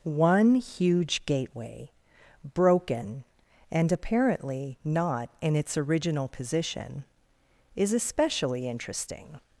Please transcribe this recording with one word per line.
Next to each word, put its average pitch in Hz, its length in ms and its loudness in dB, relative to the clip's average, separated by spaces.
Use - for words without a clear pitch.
One 175 520 6
huge 175 680 0
gateway, 120 640 -4
broken 139 720 2
and 165 200 2
apparently 151 920 -2
not 151 460 -2
in 156 140 2
its 147 220 -2
original 151 500 0
position, 139 800 -6
is 202 180 0
especially 143 760 -2
interesting. - 720 -8